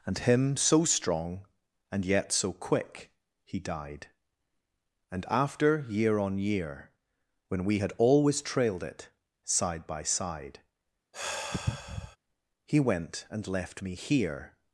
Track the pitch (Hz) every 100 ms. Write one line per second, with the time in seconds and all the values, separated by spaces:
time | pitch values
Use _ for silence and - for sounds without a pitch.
0 | - 95 120 123 135 139 - 156 160 -
1 | - 80 85 92 - _ _ _ _ 101
2 | 92 98 - - 101 - - 131 - -
3 | - _ _ _ _ 95 90 80 73 73
4 | - _ _ _ _ _ _ _ _ _
5 | _ 92 - 117 143 - 151 156 127 104
6 | 110 107 98 98 101 104 80 69 - _
7 | _ _ _ _ _ 92 95 104 98 -
8 | 120 143 147 143 - 139 117 92 80 -
9 | - _ _ _ - - 92 82 - 78
10 | 76 - 92 78 69 - _ _ _ _
11 | _ - - - - - - - - -
12 | - - _ _ _ _ _ 151 127 90
13 | 85 - - 107 95 95 87 - 95 90
14 | - 147 90 69 - _ _